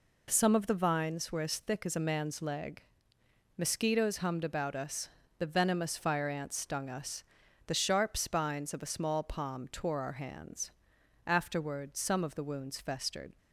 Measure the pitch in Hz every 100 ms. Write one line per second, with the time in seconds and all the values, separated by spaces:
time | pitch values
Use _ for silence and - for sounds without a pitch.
0 | _ _ - - 226 220 202 196 180 165
1 | 160 165 - 165 156 - - 214 175 165
2 | 160 156 151 - 156 143 156 147 - _
3 | _ _ _ _ _ - 170 - 220 226
4 | 220 - 180 170 160 151 143 135 143 -
5 | - - _ _ 160 180 180 175 165 -
6 | 165 147 143 143 139 - - 139 135 127
7 | - - - - - _ - 160 - 190
8 | 214 - - 170 151 147 147 147 151 -
9 | 156 156 151 - 139 131 127 - 175 147
10 | 131 135 131 - 80 - - _ _ _
11 | _ _ - 175 - 170 151 143 143 -
12 | - 190 160 - 143 143 135 - - 131
13 | - - 69 - _